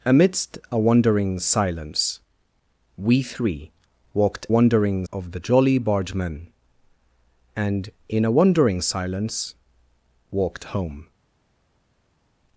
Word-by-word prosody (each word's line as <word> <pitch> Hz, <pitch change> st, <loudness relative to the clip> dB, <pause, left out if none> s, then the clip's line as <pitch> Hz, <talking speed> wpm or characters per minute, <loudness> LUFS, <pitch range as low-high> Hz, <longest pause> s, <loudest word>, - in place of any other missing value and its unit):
Amidst 160 Hz, +9 st, +4 dB
a 120 Hz, -, 0 dB
wondering 110 Hz, -4 st, +3 dB
silence, 85 Hz, -4 st, 0 dB, 0.8 s
we 120 Hz, +7 st, +3 dB
three 110 Hz, -, -5 dB, 0.4 s
walked 100 Hz, -1 st, 0 dB
wondering 110 Hz, -4 st, +3 dB
of 95 Hz, -3 st, -9 dB
the 90 Hz, -, -8 dB
Jolly 130 Hz, +6 st, +4 dB
Bargemen, 90 Hz, -, -3 dB, 1.1 s
and 100 Hz, -1 st, -3 dB, 0.2 s
in 110 Hz, 0 st, +1 dB
a 115 Hz, -, +2 dB
wondering 150 Hz, -, +4 dB
silence 95 Hz, +4 st, -3 dB, 0.7 s
walked 95 Hz, 0 st, -4 dB
home. 80 Hz, -6 st, -7 dB
100 Hz, 90 wpm, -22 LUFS, 90-115 Hz, 1.1 s, Amidst